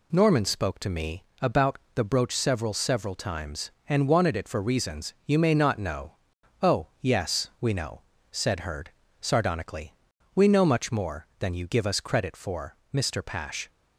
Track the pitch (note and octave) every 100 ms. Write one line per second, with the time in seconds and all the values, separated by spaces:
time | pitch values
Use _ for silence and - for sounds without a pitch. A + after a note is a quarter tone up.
0 | _ E3 G#3+ C#3+ F#2+ - G2 - G#2 E2+
1 | D#2+ E2+ _ _ C3 C#3 C3+ - _ -
2 | G#2 C3 B2 - D3+ A#2+ A2+ G2 - B2
3 | G2+ F#2 G2+ D#2+ D2 D2+ - _ - C#3+
4 | C#3 D#3+ F3 G#2 - A2 G2+ B2+ - D2+
5 | - _ - D3+ E3 D3+ D3 A2+ F#2+ C#2+
6 | C#2 _ _ _ _ _ F#3 A#2 D#2 _
7 | C3 A2 E2+ - - _ A#2+ F#2+ D2 -
8 | _ _ _ - - F#2 F2 D2 - _
9 | _ _ - B2 G2 E2 - D#2+ D#2 _
10 | _ _ _ - G3+ G3 F3+ A#2+ - A2
11 | F2 D2+ - _ F#2+ F2+ F2+ A#2+ G2+ -
12 | - B2 F#2 - - E2+ C#2 _ _ C#3
13 | - G2+ - F#2 D2 - - _ _